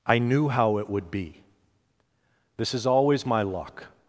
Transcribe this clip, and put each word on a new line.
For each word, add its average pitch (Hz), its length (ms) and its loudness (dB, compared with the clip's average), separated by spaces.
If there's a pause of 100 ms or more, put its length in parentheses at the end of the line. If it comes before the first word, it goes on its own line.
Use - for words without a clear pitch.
I 117 140 4
knew 131 280 2
how 113 320 2
it 104 100 -8
would 101 220 -4
be. 90 320 -8 (1160)
This 113 160 -4
is 117 120 -4
always 135 400 4
my 113 160 2
luck. 92 480 -8 (180)